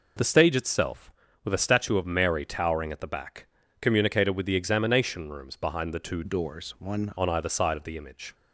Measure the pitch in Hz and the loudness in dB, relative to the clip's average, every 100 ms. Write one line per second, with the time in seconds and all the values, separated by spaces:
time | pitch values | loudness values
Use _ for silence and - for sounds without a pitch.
0 | _ - 123 151 170 131 - - 71 - | _ -2 4 8 8 4 0 0 -2 -4
1 | - _ _ _ 101 98 - 123 - 101 | -18 _ _ _ -4 -2 4 2 4 0
2 | 87 90 92 80 73 - 85 80 80 76 | 0 2 2 2 -4 -2 0 0 -2 -8
3 | 76 73 69 - - _ _ _ 123 110 | -8 -8 -10 -18 -20 _ _ _ 2 2
4 | 104 107 98 92 92 95 92 107 110 123 | 2 2 2 0 0 -2 0 0 2 2
5 | 123 87 78 73 67 - 80 82 82 82 | 0 -6 -10 -10 -14 -6 -4 -4 -4 -6
6 | - 87 82 95 80 80 - - 92 104 | -6 -6 -2 -4 -4 -8 -14 -12 -6 -4
7 | 104 95 90 82 82 - 87 78 78 80 | -4 -2 0 0 -2 0 0 0 -6 -10
8 | 69 - - _ _ | -12 -16 -18 _ _